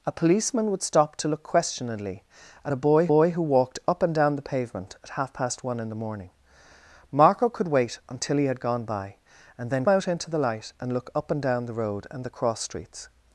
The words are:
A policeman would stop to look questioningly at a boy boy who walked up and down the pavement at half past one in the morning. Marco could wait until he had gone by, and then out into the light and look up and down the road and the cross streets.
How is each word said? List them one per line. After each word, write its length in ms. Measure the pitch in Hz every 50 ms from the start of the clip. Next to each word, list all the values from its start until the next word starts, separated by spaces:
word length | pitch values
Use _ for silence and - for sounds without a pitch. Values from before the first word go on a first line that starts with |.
| _
A 80 | 156
policeman 600 | - - 165 165 180 220 220 - - 226 220 214
would 100 | 190 185
stop 340 | - - - 165 151 151 -
to 100 | - -
look 160 | 156 151 147 _
questioningly 800 | - - 170 165 - - - 127 120 113 104 101 98 92 98 _ _ _ - - - - - _
at 80 | 143
a 160 | 139 127 135
boy 200 | 147 151 156 175 165
boy 200 | 151 156 160 180
who 120 | 170 175
walked 380 | 170 151 135 127 127 - _ - _ -
up 140 | 175 -
and 120 | 190 170 156
down 220 | 156 147 147 147
the 120 | 139 - -
pavement 460 | 143 131 123 113 - 98 92 - - _
at 160 | - - - -
half 140 | 135 123
past 320 | _ - 131 127 - - -
one 160 | 127 123 117
in 80 | 113 110
the 100 | 110 110
morning. 320 | 113 110 107 101 92 90 _ _ _ _ _ _ _ - - - _ - - - _ _
Marco 380 | - 139 151 175 202 - 247 240
could 180 | - - 202
wait 320 | 170 147 131 123 117 - - _ -
until 280 | 131 127 - - 147
he 80 | 143 143
had 160 | 135 127 127
gone 240 | - 120 120 120 113
by, 320 | 110 110 101 98 98 - _ _ _ _ - - - _ -
and 100 | 120 120
then 160 | 135 131 131
out 200 | 214 196 196 -
into 220 | 190 175 165 - 160
the 100 | 160 156
light 340 | 139 120 110 110 - - _ _
and 100 | 127 127
look 200 | 123 123 - - _
up 160 | 151 - -
and 100 | 156 147
down 240 | 135 135 123 123 120
the 80 | 120 110
road 340 | 113 113 107 101 101 - -
and 140 | - 131 127
the 100 | 123 -
cross 240 | - 127 117 110 -
streets. 480 | - - - 82 82 _ - - - - _ _ _ _